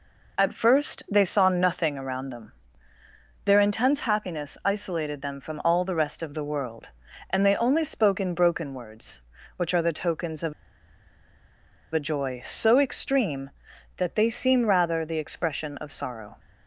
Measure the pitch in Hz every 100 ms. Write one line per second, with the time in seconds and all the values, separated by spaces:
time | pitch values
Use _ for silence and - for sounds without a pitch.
0 | _ _ - - 196 - 226 269 285 -
1 | - 202 190 - 190 180 180 - 156 143
2 | 131 127 135 120 107 - _ _ - -
3 | - - _ _ - 202 202 208 254 285
4 | - 214 196 160 147 - 202 202 - 170
5 | 151 143 143 139 - 151 170 175 180 165
6 | 151 - 151 151 147 151 127 113 - -
7 | - - - 190 196 196 240 302 311 -
8 | 214 190 185 170 175 165 147 131 110 110
9 | - - _ - - - 175 175 165 151
10 | 180 160 165 156 165 151 _ _ - -
11 | - _ _ _ - _ _ _ _ 160
12 | 147 147 135 127 - - 220 254 277 -
13 | - 269 196 139 135 _ - - - -
14 | 175 - 226 - 254 254 226 185 170 165
15 | 160 160 147 - 170 - 151 147 151 -
16 | 135 117 104 - - -